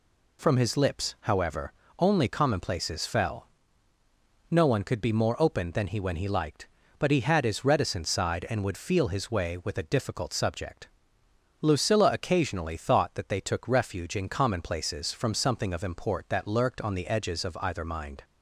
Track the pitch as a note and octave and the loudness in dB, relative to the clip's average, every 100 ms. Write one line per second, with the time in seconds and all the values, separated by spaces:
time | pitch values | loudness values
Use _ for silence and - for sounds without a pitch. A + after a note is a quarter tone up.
0 | _ _ _ _ E3 B2+ A#2+ - C3+ - | _ _ _ _ 2 4 4 2 0 0
1 | - - - G2 E2+ D#2+ C#2+ _ _ - | -8 -4 0 2 2 -4 -10 _ _ 0
2 | F#3 G3+ A#2+ - C#3+ F#2+ - F2 - E2 | 2 4 2 2 0 0 -2 -4 -4 -6
3 | - A#2 F2 A#2+ - _ _ _ _ _ | -2 0 0 -4 -16 _ _ _ _ _
4 | _ _ _ _ _ E3+ D#3 A2 F#2+ A2+ | _ _ _ _ _ 4 4 4 0 -2
5 | A#2 A2 A2+ A#2+ D#3+ - F2 F#2+ G2 A2 | 0 2 2 4 2 2 -2 -2 -2 -2
6 | F#2 D#2+ G2 G2 D#2 - - _ _ _ | -2 -2 0 -2 -2 -10 -20 _ _ _
7 | D3 D3 A2 D#3+ A#2+ G2+ C3+ D3+ B2 - | 2 2 4 2 2 0 2 2 0 -2
8 | D#2 - F2 E2+ - G#2+ G2 F#2+ - F3+ | -2 -2 0 -2 -4 -2 -2 -6 0 0
9 | A2+ G2 - A2 E2+ F2 G#2 G2 F2 C3+ | 2 -2 -2 -2 -2 -4 -6 -6 -2 -2
10 | - - D#2+ - G2 - D2+ - - _ | -2 -8 -6 -2 -2 -4 -12 -12 -20 _
11 | _ _ _ _ _ _ D3+ D3 - G#3+ | _ _ _ _ _ _ 4 4 6 6
12 | F#3 A2+ - F3+ C#3+ F#2+ D#2+ E2 - A#2 | 6 2 0 2 2 -2 -6 -6 2 4
13 | F2+ - - G2 - G#2+ - B2+ - F2+ | 4 -4 -4 -4 -2 -6 0 0 0 -8
14 | E2+ G#2 F#2+ - C3 F2+ - E2 - D#2+ | -6 -6 -4 0 0 0 -4 -6 -4 -6
15 | - - A#2 G2+ C#3 A#2 G2 F2 F#2+ E2+ | -8 -2 -2 0 -2 -2 -2 -2 -4 -4
16 | - F#2 - G2+ G#2 A2 B2 - A2 F#2 | -4 -4 -2 -4 -2 0 -2 -2 -4 -4
17 | E2+ A2 F#2+ E2 F#2 D#2+ F#2+ E2+ E2 D#2+ | -2 -4 -2 -6 -6 -4 -6 -4 -6 -6
18 | D2 C#2 _ _ | -8 -14 _ _